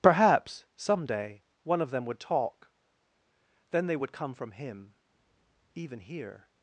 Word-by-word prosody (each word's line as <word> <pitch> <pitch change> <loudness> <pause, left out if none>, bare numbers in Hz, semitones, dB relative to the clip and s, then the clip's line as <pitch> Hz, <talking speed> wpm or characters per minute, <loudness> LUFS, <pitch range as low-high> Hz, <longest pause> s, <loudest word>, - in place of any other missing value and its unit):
Perhaps, 200 +3 +7
someday, 105 - -1 0.2
one 175 +1 +2
of 160 - -2
them 130 -2 -2
would 120 0 -6
talk. - - -2 1.0
Then 170 +1 +2
they 165 -2 +1
would 135 -2 -5
come 150 -5 -6
from 120 -2 -10
him, 105 -4 -12 0.8
even 165 -8 -10
here. 95 - -12
135 Hz, 135 wpm, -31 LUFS, 115-170 Hz, 1.0 s, Perhaps